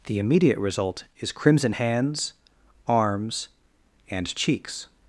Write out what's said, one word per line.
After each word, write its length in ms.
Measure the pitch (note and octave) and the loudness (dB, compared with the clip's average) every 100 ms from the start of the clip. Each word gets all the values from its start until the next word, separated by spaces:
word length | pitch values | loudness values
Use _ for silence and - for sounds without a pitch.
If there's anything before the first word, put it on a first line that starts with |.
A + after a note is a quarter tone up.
| - | -4
The 120 | G#2 | -2
immediate 380 | G#2 E3+ D#3 G#2 | 2 4 4 2
result 480 | G2 F#2 F#2+ - - - | -2 -2 -4 -6 -16 -10
is 120 | - | -10
crimson 420 | - D3+ D3+ C3 | 2 6 6 2
hands, 600 | G#2+ A#2+ A#2+ C#3 D3 - _ _ _ _ _ - | 0 -2 0 -2 -4 -10 _ _ _ _ _ 0
arms, 640 | A#2 G#2+ G2+ A2 - - _ _ _ _ _ _ | 2 2 0 -4 -8 -12 _ _ _ _ _ _
and 240 | F#2+ F2 | -6 -6
cheeks. 560 | - - B2 - - - _ | -4 -2 -2 -6 -14 -16 _